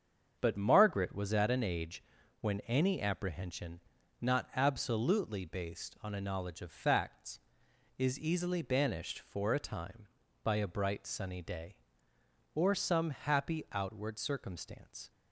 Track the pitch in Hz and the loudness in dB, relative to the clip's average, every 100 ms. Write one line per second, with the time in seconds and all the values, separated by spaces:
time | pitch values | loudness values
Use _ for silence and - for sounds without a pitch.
0 | _ _ _ _ 120 101 104 156 208 101 | _ _ _ _ 0 2 6 8 8 4
1 | 90 98 98 104 107 127 107 85 80 - | 0 0 0 2 4 2 0 0 -4 -8
2 | _ - _ _ 107 101 - 123 185 190 | _ -20 _ _ 0 0 0 2 2 2
3 | 101 95 95 78 92 - 85 85 - _ | 0 0 -2 -4 -6 -6 -8 -10 -16 _
4 | _ _ 120 127 - 131 139 139 - 113 | _ _ 0 0 0 0 2 0 -2 0
5 | 123 214 - 104 90 92 85 82 - - | 2 2 0 -4 -4 -4 -6 -6 -12 -10
6 | 107 101 98 95 90 - 87 - 147 123 | -6 -4 -2 -2 -4 -6 -12 -2 2 2
7 | 87 - - - _ _ _ _ _ - | 2 -10 -16 -16 _ _ _ _ _ -2
8 | 131 123 156 170 175 180 143 131 139 82 | 0 0 0 0 0 -2 0 2 2 0
9 | - - - 101 101 135 - 98 87 - | -4 -8 -6 -2 2 0 -2 -6 -6 -10
10 | 104 _ _ _ 113 107 101 104 98 104 | -20 _ _ _ 0 2 2 2 0 0
11 | - - 92 90 85 85 85 - _ _ | -6 -6 -4 -6 -6 -8 -8 -16 _ _
12 | _ _ _ _ _ 151 185 196 - 165 | _ _ _ _ _ 0 0 0 2 2
13 | 165 139 143 143 - 160 - 101 98 101 | 2 -2 0 0 0 -4 -4 -4 -4 -4
14 | 107 110 - 139 98 90 - - - - | -6 -4 -4 -4 -4 -8 -8 -12 -14 -16
15 | - _ _ | -18 _ _